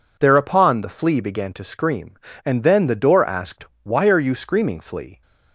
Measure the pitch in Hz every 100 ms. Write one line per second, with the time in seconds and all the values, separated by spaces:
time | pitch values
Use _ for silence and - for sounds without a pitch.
0 | _ _ 143 143 139 185 180 113 104 -
1 | 165 139 104 104 98 90 95 - 160 117
2 | 78 _ - - 147 123 127 202 156 107
3 | 131 185 - 92 90 - - _ 101 120
4 | 208 180 131 127 - 196 185 82 - 87
5 | 64 - _ _ _